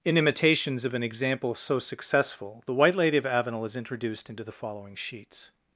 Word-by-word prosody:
In 165 -2 +2
imitations 150 -4 +4
of 130 -1 -3
an 120 - -3
example 125 +1 -2
so 135 +4 -1
successful, 115 -5 0
the 130 - -5
White 150 +7 +5
Lady 160 -5 +3
of 145 - +1
Avenel 120 -3 -2
is 110 - -6
introduced 120 -2 -7
into 115 +1 -12
the 110 - -13
following 100 -2 -12
sheets. - - -8
125 Hz, 190 wpm, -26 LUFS, 110-140 Hz, -, White